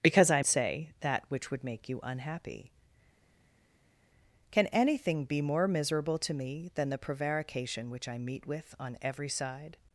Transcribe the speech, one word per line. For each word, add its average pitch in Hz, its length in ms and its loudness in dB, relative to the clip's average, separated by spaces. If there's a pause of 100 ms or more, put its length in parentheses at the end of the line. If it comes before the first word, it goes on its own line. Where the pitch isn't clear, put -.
"Because 170 300 8
I 143 140 8
say 131 560 0
that 139 300 0
which 135 220 -4
would 131 120 -4
make 120 260 -8
you 131 140 -6
unhappy." 127 720 -10 (1800)
"Can 208 160 4
anything 220 580 2
be 147 160 0
more 151 260 2
miserable 156 520 0
to - 140 -4
me 147 420 -6
than 139 160 0
the 135 80 -4
prevarication 139 920 -4
which 123 160 -10
I 120 100 -6
meet 123 300 -6
with 151 320 -6
on 127 220 -8
every 135 260 -4
side?" 139 500 -6 (180)